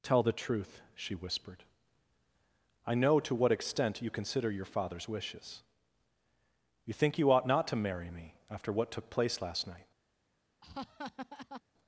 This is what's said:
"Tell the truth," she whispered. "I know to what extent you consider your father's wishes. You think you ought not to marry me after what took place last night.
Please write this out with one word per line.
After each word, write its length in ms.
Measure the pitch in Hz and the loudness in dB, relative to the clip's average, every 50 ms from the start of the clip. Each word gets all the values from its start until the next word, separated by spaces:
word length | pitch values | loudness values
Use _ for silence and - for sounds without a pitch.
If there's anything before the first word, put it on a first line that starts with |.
| - | 2
"Tell 200 | - 135 123 113 | 6 4 6 6
the 80 | 120 | 4
truth," 500 | 110 - - - 120 107 95 - - - - - _ | 2 0 -4 -2 -2 -2 -4 -8 -14 -20 -20 -20 _
she 180 | - - - 101 | -12 -8 -8 -8
whispered. 500 | 85 90 87 - - _ 95 92 - - _ _ _ _ _ _ _ _ _ _ _ _ _ _ _ _ _ _ _ _ _ _ _ _ | -8 -6 -6 -8 -8 _ -12 -18 -18 -20 _ _ _ _ _ _ _ _ _ _ _ _ _ _ _ _ _ _ _ _ _ _ _ _
"I 80 | - 120 | -2 2
know 240 | 120 131 139 156 147 | 4 4 6 4 4
to 160 | - - 131 | 4 0 0
what 160 | 113 123 120 | 2 4 4
extent 500 | 113 104 - - - - 131 110 104 - | 4 2 0 -6 -2 0 0 0 0 -4
you 80 | 123 110 | -6 -4
consider 400 | - 117 101 - - 135 117 110 | -4 -4 -6 -2 -2 -2 -2 0
your 160 | 101 95 95 | -2 -4 -6
father's 420 | - - 107 95 87 87 85 - | -4 -2 -2 -2 -2 -6 -8 -8
wishes. 540 | - 110 101 - - - - - - - - _ _ _ _ _ _ _ _ _ _ _ _ _ _ _ _ _ _ _ _ _ _ _ _ _ | -6 -6 -6 -6 -8 -10 -12 -16 -16 -18 -18 _ _ _ _ _ _ _ _ _ _ _ _ _ _ _ _ _ _ _ _ _ _ _ _ _
You 80 | - 110 | -10 0
think 260 | - 151 147 - - | 2 2 2 4 4
you 100 | 151 139 | 6 8
ought 160 | 131 127 - | 8 8 6
not 220 | 123 131 156 165 | 4 2 2 2
to 80 | - 143 | 0 0
marry 340 | 117 104 98 92 87 85 87 | 0 0 0 -2 -4 -6 -8
me 260 | 85 85 85 80 - _ _ _ | -10 -12 -14 -16 -20 _ _ _
after 220 | 104 101 - 113 | -10 -6 -4 -2
what 200 | 101 107 117 - | 0 0 0 -2
took 180 | - - - - | -4 -10 -10 -4
place 320 | - 127 120 120 - - | 0 0 0 0 -2 -4
last 260 | 95 87 85 - - | -6 -6 -6 -8 -8
night. 180 | 98 87 - - _ _ _ _ _ _ _ _ _ _ _ _ _ _ _ - - - 277 277 _ _ _ 294 262 _ - 254 _ 294 285 254 _ 277 262 _ _ _ _ _ | -8 -12 -16 -20 _ _ _ _ _ _ _ _ _ _ _ _ _ _ _ -20 -14 -12 -12 -12 _ _ _ -12 -12 _ -12 -14 _ -14 -18 -16 _ -16 -16 _ _ _ _ _